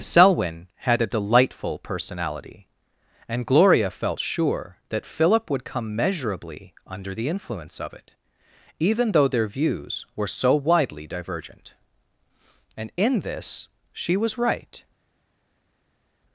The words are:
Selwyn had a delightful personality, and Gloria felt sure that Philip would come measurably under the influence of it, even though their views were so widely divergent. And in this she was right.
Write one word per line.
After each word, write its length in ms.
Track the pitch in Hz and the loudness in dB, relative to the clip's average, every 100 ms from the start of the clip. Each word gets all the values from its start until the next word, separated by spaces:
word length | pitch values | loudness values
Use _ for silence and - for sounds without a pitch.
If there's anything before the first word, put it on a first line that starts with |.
Selwyn 640 | - 165 190 151 87 82 87 _ | 6 8 8 6 -2 -6 -16 _
had 220 | - 120 | 0 0
a 140 | 113 | 0
delightful 640 | 110 104 120 131 - 92 76 | -2 4 4 4 -2 -6 -6
personality, 880 | - 90 - 90 82 73 - 95 _ _ _ _ _ _ - | -6 -4 -4 -2 -4 -4 -10 -20 _ _ _ _ _ _ -6
and 180 | 120 | -6
Gloria 460 | 120 135 196 143 98 | 2 6 6 4 2
felt 280 | - 101 82 | -2 -4 -2
sure 600 | - - 160 87 - - _ | -4 -2 0 -2 -6 -18 _
that 180 | 110 - | -6 -6
Philip 440 | - 165 220 - | 0 2 2 0
would 160 | 135 - | -6 -4
come 280 | 127 110 | -6 -4
measurably 800 | 107 151 180 123 92 82 78 92 _ - | -2 -2 -2 -4 -6 -8 -12 -16 _ -12
under 260 | 95 98 | -10 -6
the 140 | 95 127 | -4 -4
influence 540 | 190 - 95 76 - | -4 -6 -10 -8 -10
of 100 | 78 | -10
it, 220 | - _ _ _ _ _ _ _ _ | -10 _ _ _ _ _ _ _ _
even 320 | 175 220 233 | 0 2 2
though 160 | 165 139 | 4 4
their 200 | 120 110 | 2 -2
views 580 | 123 156 90 71 - - - | -2 -2 -2 -8 -12 -10 -6
were 120 | 101 | -2
so 280 | - 127 147 | 2 2 2
widely 500 | 139 170 135 76 78 | 2 2 0 -6 -8
divergent. 680 | 90 85 85 - - - _ _ _ _ _ _ _ _ _ _ - | -8 -6 -8 -8 -18 -20 _ _ _ _ _ _ _ _ _ _ -12
And 160 | 110 - | -8 -2
in 240 | 220 247 | 0 0
this 480 | 95 76 - - - _ _ | -2 -4 -4 -4 -6 _ _
she 240 | - - 190 | -8 -2 0
was 220 | 220 - | 0 -2
right. 480 | 240 98 - - _ _ _ _ _ _ _ _ _ _ _ _ _ _ _ | -2 -2 -8 -20 _ _ _ _ _ _ _ _ _ _ _ _ _ _ _